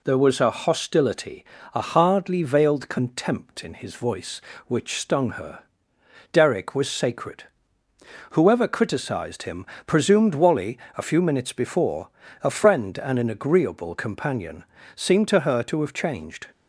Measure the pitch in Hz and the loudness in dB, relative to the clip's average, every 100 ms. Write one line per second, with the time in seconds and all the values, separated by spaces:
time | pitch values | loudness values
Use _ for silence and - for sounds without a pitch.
0 | - 131 139 131 120 - - 160 - 170 | 0 4 4 4 0 2 -2 -2 0 0
1 | 127 - - - _ - - 117 - 165 | 0 -2 -10 -16 _ -20 -8 -8 0 4
2 | 175 196 185 180 151 147 151 143 - - | 4 2 0 -4 2 4 4 2 -4 -4
3 | 123 - - 117 - - - - 98 - | -4 -4 -6 -6 -8 -18 -16 -14 -14 -6
4 | 120 92 - - - - _ 120 - - | -6 -6 -10 -14 -16 -20 _ -4 -4 -10
5 | - 147 120 - 78 - _ _ _ _ | -2 0 0 -6 -12 -16 _ _ _ _
6 | _ - _ 170 156 104 - 135 139 - | _ -20 _ 4 4 4 -4 -4 -4 -2
7 | 131 - - - - _ _ _ _ _ | -4 -4 -14 -16 -20 _ _ _ _ _
8 | - - - - 175 240 226 - 226 131 | -20 -20 -4 4 4 4 0 0 -2 -2
9 | - 95 80 - - 87 - - - 156 | -4 -6 -6 -10 -10 -12 -14 -18 -2 0
10 | 143 208 220 143 175 135 95 127 - - | 6 6 4 4 4 4 -2 -10 -14 -12
11 | - 156 175 135 123 - 120 185 123 76 | -2 0 2 -2 -4 -6 -2 0 0 -2
12 | - _ - - 143 - 214 170 98 87 | -10 _ -20 -6 -4 4 4 4 -2 -8
13 | 135 127 117 104 139 180 120 - 85 87 | -4 -2 -2 -4 2 2 2 -4 -8 -8
14 | 117 95 147 127 80 80 - _ - - | -8 -6 -6 -6 -8 -14 -20 _ -20 -10
15 | - 190 214 196 143 123 - 156 147 - | 2 2 4 2 2 -2 -2 -4 -4 -4
16 | 175 110 78 - - _ | -4 -6 -10 -16 -20 _